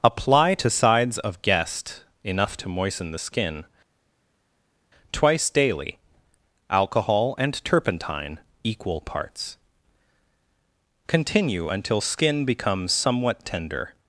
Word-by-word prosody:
Apply 140 +9 +5
to 120 - +1
sides 115 +1 +4
of 100 -3 -6
guest, 85 -5 0 0.2
enough 100 +3 -1
to - - -9
moisten 95 -2 -4
the 80 - -8
skin, 80 -1 -4 1.4
twice 155 +1 +3
daily, 140 -2 +1 0.7
alcohol 105 +5 +2
and 135 +2 -2
turpentine 80 - -1 0.2
equal 105 -8 -4
parts; - - -7 1.5
continue 160 - +1
until 105 +2 -1
skin 145 -2 +1
becomes 95 -8 -1
somewhat 125 -1 +1
tender. 80 -3 -6
105 Hz, 100 wpm, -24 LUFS, 90-135 Hz, 1.5 s, Apply